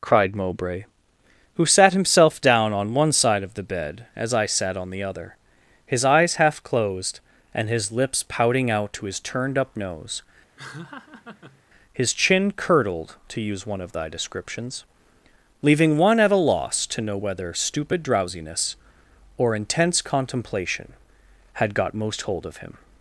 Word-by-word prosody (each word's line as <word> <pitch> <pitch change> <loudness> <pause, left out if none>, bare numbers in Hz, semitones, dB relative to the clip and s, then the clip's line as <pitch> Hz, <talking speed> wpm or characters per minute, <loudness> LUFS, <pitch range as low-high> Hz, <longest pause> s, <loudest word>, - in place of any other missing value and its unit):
cried 100 0 +3
Mowbray; 90 0 -6 0.7
who 170 - +2
sat 195 +4 +8
himself 175 -4 +5
down 115 -6 +4
on 100 +2 -3
one 150 +3 +3
side 105 -7 +4
of 95 +1 -12
the 100 - -9
bed, 95 +3 -8
as 115 +2 -4
I 105 -3 +1
sat 95 -1 0
on 90 -1 -8
the 95 +2 -8
other: 95 -1 -10 0.5
his 130 -1 0
eyes 160 +5 +5
half 155 -2 +2
closed, 95 -4 -3 0.3
and 110 -1 -3
his 115 -3 -1
lips 130 +3 -1
pouting 120 +1 +1
out 105 -1 -2
to - - -9
his 95 -2 -6
turned 135 +1 -4
up 130 -2 -2
nose, 90 -7 -8 1.7
his 125 -2 +1
chin 190 +1 +4
curdled 110 - 0
to 115 - -8
use 100 -3 -7
one 100 -3 -7
of 90 - -12
thy 80 -1 -6
descriptions; 115 - -9 0.8
leaving 150 +1 +4
one 215 +6 +5
at 205 -1 +5
a - - +6
loss 185 - +1
to - - -5
know 105 -2 -5
whether 95 -3 -6
stupid 150 - -2
drowsiness 90 - -2 0.6
or 120 -3 +1
intense 165 +12 +1
contemplation 125 - -4 0.6
had 110 -2 -1
got - - -1
most 110 -1 -5
hold - - -6
of - - -14
him. - - -17
110 Hz, 155 wpm, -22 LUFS, 95-145 Hz, 1.7 s, sat